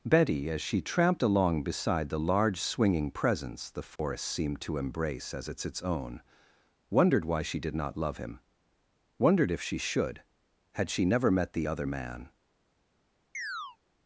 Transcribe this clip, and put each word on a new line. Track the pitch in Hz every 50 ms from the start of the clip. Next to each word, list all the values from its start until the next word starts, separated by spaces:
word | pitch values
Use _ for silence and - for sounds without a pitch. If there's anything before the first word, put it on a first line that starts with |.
| _
Betty, | 117 156 165 165 - 80 71 69 80
as | 80 76 -
she | - - 95
tramped | - - - - 170 180 180 -
along | 135 107 101 101 95 87 82 78
beside | 71 87 82 - - 120 90 80 80 73
the | 80 78
large | 78 85 92 101 107 110 95 87
swinging | - - - - 117 101 90 78 73 71
presence | - - - 127 107 73 69 62 58 - - -
the | _ - -
forest | - - - 78 71 65 - -
seemed | - - - 78 73 71 -
to | - - 80
embrace | 71 69 67 62 80 80 78 69 64 - -
as | - 67 73
its | 76 78 - -
its | 78 - - -
own, | 92 87 73 65 60 60 - - _ _ _ _ _ _ _ _ _ _ _ _ _
wondered | 98 123 175 190 139 107 80
why | 80 82 78 78
she | - - 76
did | 82 80 71
not | 78 76 69 67
love | 78 82 76 69
him, | - 65 58 57 - _ _ _ _ _ _ _ _ _ _ _ _ _ _ _
wondered | _ 113 151 196 180 143 87
if | 87 78
she | - - -
should, | 73 - - - 127 - 64 60 - - _ _ _ _ _ _ _ _ _ _
had | - 98 -
she | - - 95
never | 90 110 123 127 113
met | 95 92 87 -
the | - 87 78
other | 78 80 73 73
man. | 69 69 67 64 60 60 60 62 - _ _ _ _ _ _ _ _ _ _ _ _ _ _ _ _ _ _ _ _ _ - - - 1077 - 1077 1047 932 _ _ _ _ _ _